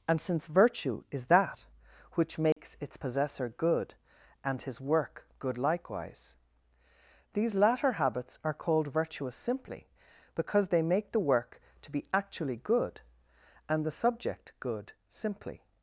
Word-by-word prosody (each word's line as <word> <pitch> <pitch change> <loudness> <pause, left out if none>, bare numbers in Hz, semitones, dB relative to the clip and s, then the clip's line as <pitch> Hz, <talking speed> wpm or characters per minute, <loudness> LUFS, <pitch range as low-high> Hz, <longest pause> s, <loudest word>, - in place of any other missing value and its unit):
And 165 0 +3
since 165 -1 +5
virtue 195 +9 +4
is 130 -3 -4
that - - +4 0.5
"which 165 -1 +2
makes 155 -1 +1
its 145 - -7
possessor 135 -1 0
good, 165 +9 0 0.5
and 135 -2 -1
his 130 -4 -6
work 150 +3 -1
good 130 -2 -3
likewise," 145 - -3 1.0
these 220 +2 +1
latter 235 +7 +4
habits 130 - -1
are 155 - +1
called 155 0 +1
virtuous 145 -3 -2
simply: 255 +2 -2 0.5
because 205 -2 +1
they 170 -2 +3
make 185 +5 +1
the 225 - +2
work 130 - +1 0.2
to - - -14
be 145 - -4
actually 190 -9 0
good, 220 - 0 0.7
and 155 0 0
the 155 - -1
subject 235 +8 0
good 110 -5 -6 0.2
simply. 205 - -4
155 Hz, 135 wpm, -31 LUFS, 135-195 Hz, 1.0 s, since